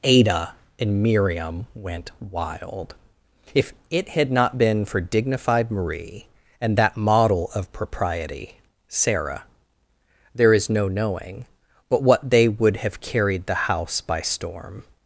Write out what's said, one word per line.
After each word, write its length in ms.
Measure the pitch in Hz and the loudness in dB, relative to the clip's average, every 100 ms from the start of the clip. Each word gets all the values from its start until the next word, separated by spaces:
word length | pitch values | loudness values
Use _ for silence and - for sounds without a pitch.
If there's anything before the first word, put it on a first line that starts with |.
Ada 500 | 139 127 107 85 85 - _ _ | 6 6 6 2 -4 -12 _ _
and 240 | 107 101 | -2 2
Miriam 640 | 110 107 98 82 82 85 - | 2 2 0 -2 -8 -10 -12
went 360 | 113 95 85 85 - | -12 -10 -10 -12 -16
wild. 760 | 98 90 80 85 - 98 82 - _ _ _ _ - | -12 -8 -8 -10 -12 -12 -14 -18 _ _ _ _ -2
If 200 | 143 - - _ | -2 -2 -10 _
it 180 | 165 - | -6 -2
had 220 | 160 139 | -2 0
not 260 | 127 123 127 | 2 2 2
been 280 | 113 107 | 2 2
for 160 | 101 101 | 0 -4
dignified 720 | 87 110 131 131 - 117 113 | 0 -2 -2 -4 0 0 0
Marie, 580 | 101 85 80 82 - - _ _ _ | -4 -4 -6 -12 -16 -20 _ _ _
and 160 | 113 104 | 0 2
that 200 | 107 - | 2 2
model 540 | 107 107 113 90 85 | 2 4 4 2 -2
of 180 | - 90 | -6 -8
propriety, 880 | - - - 92 85 80 73 - _ _ _ _ | -8 -8 -4 -4 -4 -6 -10 -14 _ _ _ _
Sarah, 580 | - - 95 73 67 - _ _ _ _ _ _ _ _ | -2 0 0 -4 -8 -14 _ _ _ _ _ _ _ _
there 180 | - 113 | 4 6
is 160 | 107 - | 6 4
no 180 | 107 98 | 0 0
knowing 560 | 95 110 90 - 98 127 _ _ _ _ | -2 -2 -4 -8 -16 -18 _ _ _ _
but 140 | 127 | 2
what 280 | 131 120 131 | 4 4 4
they 200 | 120 117 | 4 4
would 280 | 107 110 101 | 4 2 2
have 240 | 107 - | -6 -8
carried 460 | - 120 101 92 92 | -4 0 0 -2 -4
the 80 | |
house 460 | 92 - 85 85 - | -4 -2 -2 -4 -8
by 200 | - 82 | -4 -4
storm. 640 | - - 85 87 - 104 - _ | -4 -6 -8 -12 -14 -16 -18 _